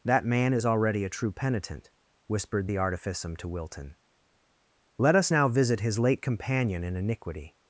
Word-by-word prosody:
"That 125 Hz, +1 st, +3 dB
man 125 Hz, +2 st, +2 dB
is 120 Hz, -1 st, 0 dB
already 110 Hz, -3 st, +2 dB
a -, -, -5 dB
true 110 Hz, +3 st, -3 dB
penitent," 120 Hz, -4 st, -5 dB, 0.3 s
whispered 105 Hz, -1 st, -3 dB
the 105 Hz, -1 st, -2 dB
Artificem 90 Hz, -2 st, -3 dB
to 90 Hz, +1 st, -10 dB
Wilton. 80 Hz, -4 st, -10 dB, 1.0 s
"Let 145 Hz, -, +6 dB
us 180 Hz, -3 st, +4 dB
now 145 Hz, -4 st, +5 dB
visit 120 Hz, -3 st, +2 dB
his 115 Hz, 0 st, -1 dB
late 125 Hz, +3 st, +3 dB
companion 120 Hz, -7 st, -2 dB
in 90 Hz, +1 st, -5 dB
iniquity." 90 Hz, -6 st, -6 dB
110 Hz, 165 wpm, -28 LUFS, 90-125 Hz, 1.0 s, Let